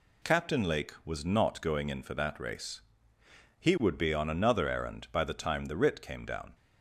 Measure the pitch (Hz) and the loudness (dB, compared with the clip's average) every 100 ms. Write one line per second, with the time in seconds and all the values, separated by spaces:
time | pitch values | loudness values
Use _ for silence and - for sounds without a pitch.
0 | _ _ - 165 170 143 90 76 71 - | _ _ 2 2 4 0 2 0 -2 -10
1 | - 78 80 107 85 - 82 73 73 67 | -8 -4 0 2 2 2 0 0 -2 -6
2 | - 65 76 - 60 53 - - _ _ | -6 -4 -4 -4 -8 -8 -10 -14 _ _
3 | _ _ - - - _ 160 180 107 76 | _ _ -20 -20 -20 _ 2 4 4 4
4 | 80 76 76 82 131 110 71 62 60 53 | 2 2 0 2 4 4 2 0 -4 -8
5 | - 82 78 76 - 73 69 78 143 - | -4 -2 -2 -2 -4 -4 -4 0 0 0
6 | - 62 57 53 - - _ _ | -12 -10 -8 -8 -10 -20 _ _